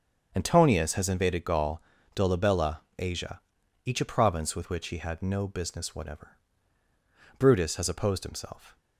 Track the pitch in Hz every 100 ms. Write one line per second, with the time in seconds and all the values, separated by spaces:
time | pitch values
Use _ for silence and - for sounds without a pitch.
0 | _ _ _ 95 - 170 160 92 80 -
1 | 95 92 92 87 87 80 76 78 _ _
2 | _ - 92 90 104 92 78 78 _ -
3 | 92 85 - - _ _ _ _ - 127
4 | - - 107 85 78 90 - 87 - 82
5 | 82 80 92 98 98 90 85 85 - -
6 | 78 76 - _ _ _ _ _ _ _
7 | _ _ - _ 135 107 78 - 90 85
8 | 104 95 - - - - - _ _